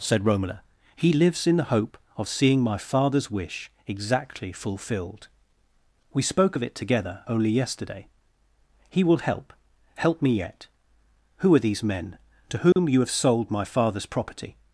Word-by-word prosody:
said 110 -3 +1
Romola. 95 -4 0 0.3
"He 170 +1 +4
lives 170 +3 +3
in 170 0 +5
the 145 -4 -2
hope 110 -2 0 0.2
of 110 - -5
seeing 135 +4 +3
my 105 -4 0
father's 140 +3 0
wish 95 -5 -7 0.2
exactly 105 -1 -4
fulfilled. 100 +1 -7 0.9
We 135 - +1
spoke 190 +6 +2
of - - -3
it 120 - -6
together 95 -7 -3
only 110 -1 +1
yesterday. 125 +2 -3 0.8
He 185 +1 +2
will 170 -1 +5
help - - -5 0.4
help 165 0 0
me 130 -4 +3
yet. 90 -6 -7 0.7
Who 185 -3 +6
are 140 - +5
these 105 -3 -1
men 100 -6 -4 0.3
to - - -4
whom 175 -1 +5
you 130 -1 +5
have 125 - +1
sold 115 -6 +2
my 105 -1 -2
father's 110 0 -1
property?" - - -7
115 Hz, 160 wpm, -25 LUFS, 105-140 Hz, 0.9 s, Who